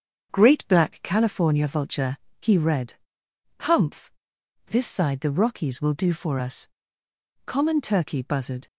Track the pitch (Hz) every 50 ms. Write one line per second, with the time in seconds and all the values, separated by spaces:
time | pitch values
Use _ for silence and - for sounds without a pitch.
0 | _ _ _ _ _ _ - 196 208 254 302 - - _ 190 170 160 - - -
1 | - - 175 214 233 214 - - 175 156 151 147 151 143 143 151 139 - - -
2 | 135 127 139 _ _ - - _ - - 208 175 151 160 156 131 123 120 - _
3 | _ _ _ _ _ _ _ _ _ _ _ _ - - 330 285 165 147 - -
4 | - - _ _ _ _ _ _ _ _ _ _ _ _ - 240 254 - - -
5 | 170 143 139 135 - 147 139 160 214 240 - - 170 135 123 - 147 151 147 -
6 | 190 180 165 - - 160 139 131 127 131 - - - _ _ _ _ _ _ _
7 | _ _ _ _ _ _ _ _ _ - - 269 294 320 311 302 - - 214 185
8 | 156 - - 135 127 _ 147 135 131 - 131 127 - _ _